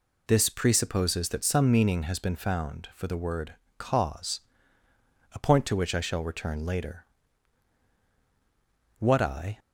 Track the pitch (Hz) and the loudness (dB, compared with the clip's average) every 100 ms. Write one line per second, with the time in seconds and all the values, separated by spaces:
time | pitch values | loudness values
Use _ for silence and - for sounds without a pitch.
0 | _ _ - 110 - - 123 117 - 98 | _ _ 2 2 2 2 2 2 0 0
1 | 90 90 85 - - 147 135 117 107 87 | 0 0 -4 -4 0 4 6 6 6 2
2 | 80 90 95 87 104 90 78 80 85 - | -2 -2 -4 -2 -2 -2 -4 -10 -16 -10
3 | 90 87 85 85 76 - _ _ - 131 | -8 -4 -4 -4 -6 -12 _ _ -2 0
4 | 82 - - - _ _ _ _ _ _ | 0 -4 -8 -8 _ _ _ _ _ _
5 | _ _ _ - - 143 - 98 87 87 | _ _ _ -6 4 4 4 -2 0 -2
6 | - 87 80 - 85 76 80 90 76 85 | -2 -4 -6 -6 -6 -4 -4 -4 -6 -12
7 | _ _ _ _ _ _ _ _ _ _ | _ _ _ _ _ _ _ _ _ _
8 | _ _ _ _ _ _ _ _ _ _ | _ _ _ _ _ _ _ _ _ _
9 | 110 131 85 67 92 104 _ | 2 2 2 -4 -8 -10 _